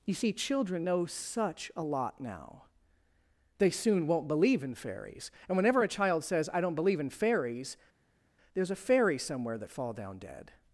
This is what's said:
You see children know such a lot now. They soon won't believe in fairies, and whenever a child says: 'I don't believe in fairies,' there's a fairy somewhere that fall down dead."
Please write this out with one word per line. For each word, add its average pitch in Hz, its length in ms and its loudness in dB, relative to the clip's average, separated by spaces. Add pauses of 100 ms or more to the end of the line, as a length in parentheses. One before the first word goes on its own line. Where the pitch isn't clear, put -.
You 196 80 0
see 214 200 0
children 185 540 -2
know 180 200 2
such - 720 -6
a 160 80 -4
lot 139 380 -2
now. 92 440 -10 (920)
They 190 120 6
soon 190 360 2
won't 160 200 2
believe 160 360 4
in 127 120 -6
fairies, - 560 -10 (160)
and 185 100 0
whenever 240 260 4
a 202 60 2
child 185 340 2
says: 160 300 0
'I 175 80 0
don't 175 140 0
believe 165 260 2
in 139 80 -2
fairies,' 131 680 -2 (760)
there's 185 180 0
a 190 40 0
fairy 208 440 4
somewhere 120 400 -4
that 104 120 -12
fall 120 220 -4
down 98 260 -10
dead." 82 340 -14 (200)